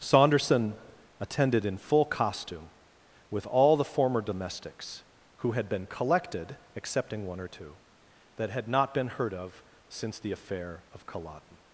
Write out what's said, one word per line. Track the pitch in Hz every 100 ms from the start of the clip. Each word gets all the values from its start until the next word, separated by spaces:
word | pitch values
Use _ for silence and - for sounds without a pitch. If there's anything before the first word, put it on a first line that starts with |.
Saunderson | - 139 143 147 - 131 110 107 - - - _
attended | - - 135 117 101
in | 95
full | - 151 139
costume, | - 113 - - 85 82 - _ _ _ _ _
with | 104 -
all | 127 143 151
the |
former | 139 - 131 120
domestics, | 104 92 90 - - - - - - _ _ -
who | 120
had | 117 101
been | 101 92
collected, | - 127 175 - 92 82 - -
excepting | - - 131 - 107 98
one | 90
or | 90
two, | - 78 73 _ _ _ _ _ -
that | 110
had | 120 110
not | 131 135
been | 139 127
heard | - 117
of | 92 92 - - - _
since | - 113 -
the | 107
affair | 95 - 95 87 82 -
of | - -
Culloden. | - 80 80 - - _